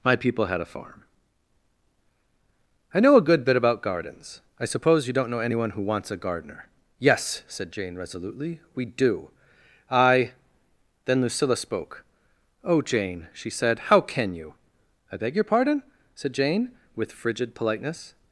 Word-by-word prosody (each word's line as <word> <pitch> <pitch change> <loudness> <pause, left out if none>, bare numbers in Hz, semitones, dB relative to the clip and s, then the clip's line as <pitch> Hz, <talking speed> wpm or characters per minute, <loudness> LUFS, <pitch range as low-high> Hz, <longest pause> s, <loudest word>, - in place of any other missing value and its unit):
My 125 -1 +6
people 120 -2 0
had 90 -3 -3
a - - -5
farm. - - -16 1.9
I - - +3
know 275 +1 +10
a - - +9
good 165 - +4
bit 130 0 +4
about 120 -3 +2
gardens. 90 -5 -7 0.2
I - - -4
suppose 160 -4 +3
you 125 - -3
don't 130 -2 0
know 120 -1 -3
anyone 115 -1 -1
who 100 +1 -8
wants 105 0 -3
a - - -6
gardener?"" - - -8 0.3
Yes," - - +3
said - - -9
Jane 90 -3 -8
resolutely," 95 - -9
we 125 -1 -4
do 130 +2 -1 0.6
I" 125 -1 +5 0.7
Then 130 0 +3
Lucilla 120 - +1
spoke." - - -7 0.6
Oh, 165 -5 +3
Jane," 90 -5 -2
she 115 - -9
said," 115 +1 -1
how 205 -2 +10
can 105 - -3
you!"" 80 -2 -14 0.6
I - - -8
beg 115 +3 -4
your 215 - +2
pardon?" 265 +7 +2 0.3
said 140 - -5
Jane, 165 - 0 0.2
with 110 -1 -5
frigid 115 +1 -4
politeness. 115 +8 -4
120 Hz, 155 wpm, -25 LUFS, 110-145 Hz, 1.9 s, know